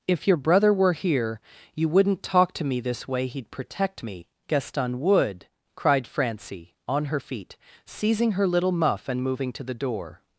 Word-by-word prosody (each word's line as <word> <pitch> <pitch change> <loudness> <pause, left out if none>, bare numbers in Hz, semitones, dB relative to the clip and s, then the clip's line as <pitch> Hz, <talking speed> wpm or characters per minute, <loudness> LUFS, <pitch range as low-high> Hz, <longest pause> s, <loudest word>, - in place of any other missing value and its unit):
"If 180 0 0
your 190 -3 +6
brother 190 +9 +5
were 190 -2 +4
here 130 - -1 0.4
you 160 +1 +1
wouldn't 195 +3 +3
talk 180 -1 +4
to - - -5
me 130 -3 -1
this 125 -1 -5
way 130 -1 -2
he'd 130 -2 -9
protect 195 +8 -5
me, 95 -7 -10 0.2
Gaston 125 -3 -2
would!" 140 - +2 0.3
cried 135 -4 +2
Francie, 100 -7 -5
on 145 +2 -1
her 145 0 -1
feet, 125 -8 -7 0.3
seizing 225 +1 0
her 195 0 +2
little 180 +1 +2
muff 165 -3 0
and 125 -1 -2
moving 130 -1 -2
to - - -9
the 125 -2 -7
door. 125 -5 -5
140 Hz, 180 wpm, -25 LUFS, 125-185 Hz, 0.4 s, your